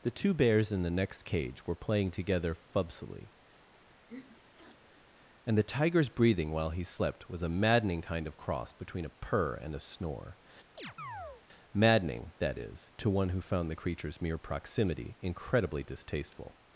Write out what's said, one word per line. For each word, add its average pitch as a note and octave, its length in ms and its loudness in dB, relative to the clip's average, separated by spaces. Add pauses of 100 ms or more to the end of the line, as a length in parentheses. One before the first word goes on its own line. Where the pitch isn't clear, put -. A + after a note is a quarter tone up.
The B2 80 0
two G3 220 2
bears A2 380 6
in G2 100 2
the E2+ 100 2
next F#2 340 0
cage C2+ 420 -2
were E2+ 80 0
playing G#2 340 2
together F2 460 0
fubsily, - 760 -4 (2250)
and G#2+ 140 4
the G#2+ 40 4
tiger's D#3 460 2
breathing F#2 440 4
while D#2+ 180 0
he E2+ 120 -2
slept - 460 -4
was F2 140 -6
a E2+ 80 0
maddening G#2 500 4
kind E2 260 -4
of D2+ 120 -10
cross C2 340 -4
between - 320 -8
a C#2+ 60 -6
purr D#2 460 -2
and D2 180 -6
a C#2+ 60 -6
snore; - 580 -8 (1400)
maddening, F#2 640 2
that C#2 200 -2
is, - 400 -12
to - 120 0
one F#2+ 200 2
who F#2 120 -2
found F2 280 -2
the D#2+ 60 -4
creature's D#2 460 -6
mere D#2+ 180 -2
proximity D2+ 840 -4
incredibly E2+ 600 -2
distasteful. - 760 -8 (200)